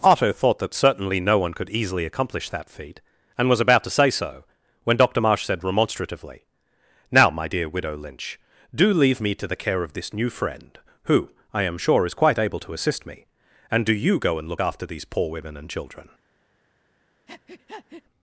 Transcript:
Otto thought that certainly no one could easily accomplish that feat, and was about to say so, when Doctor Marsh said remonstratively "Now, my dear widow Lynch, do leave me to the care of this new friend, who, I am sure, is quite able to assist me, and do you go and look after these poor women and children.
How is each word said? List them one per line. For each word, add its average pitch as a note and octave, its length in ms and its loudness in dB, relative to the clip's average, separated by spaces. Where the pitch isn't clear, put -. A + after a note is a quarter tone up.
Otto D3+ 280 6
thought A#2 280 2
that F#2+ 140 -4
certainly G2 460 2
no G2+ 180 4
one F2 160 0
could - 160 -8
easily F#2 360 -4
accomplish F#2 440 -4
that D#2+ 200 -10
feat, - 320 -16
and B2+ 120 2
was A#2+ 100 4
about A#2 240 6
to - 80 -6
say C#3+ 180 4
so, D#2 360 -6
when A#2 140 2
Doctor B2 240 4
Marsh A2 260 2
said F2+ 160 -2
remonstratively F#2 840 -4
"Now, B2 180 6
my D#2+ 200 -4
dear E2+ 200 -2
widow D#2 300 -6
Lynch, D2 420 -14
do G3 180 4
leave C#3 260 4
me G#2 140 0
to G2 140 -6
the F2+ 80 -4
care F#2 260 -2
of D#2+ 120 -6
this - 200 -8
new A2+ 160 -2
friend, - 480 -8
who, C#3 260 2
I G#2+ 120 -2
am F2 160 -2
sure, A#2+ 260 2
is F2 80 -4
quite D3+ 240 2
able G#2 220 -2
to - 140 -10
assist - 340 -4
me, D2 180 -16
and A2+ 160 0
do A2 60 2
you B2+ 260 2
go E2+ 180 0
and D#2 100 -6
look E2 140 -4
after F2+ 260 -4
these D#2+ 200 -10
poor F2 260 -2
women D#2 240 -10
and D2 140 -14
children. - 400 -12